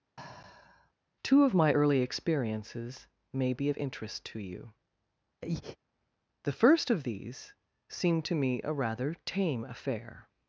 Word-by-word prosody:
Two 280 +1 +7
of 270 - +4
my 160 -5 +6
early 145 -2 +4
experiences 120 -3 -3 0.2
may 130 -1 0
be 140 +3 -1
of 145 - 0
interest 130 -6 -6
to 110 - -9
you. 100 +3 -11 1.7
The 145 - -1
first 275 - +6
of 185 -11 +1
these 120 - -8 0.3
seemed 165 -3 0
to 170 - -1
me 130 -5 0
a 155 - -2
rather 130 +2 -2
tame 160 -12 -1
affair. 120 -3 -7
135 Hz, 125 wpm, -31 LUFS, 120-160 Hz, 1.7 s, Two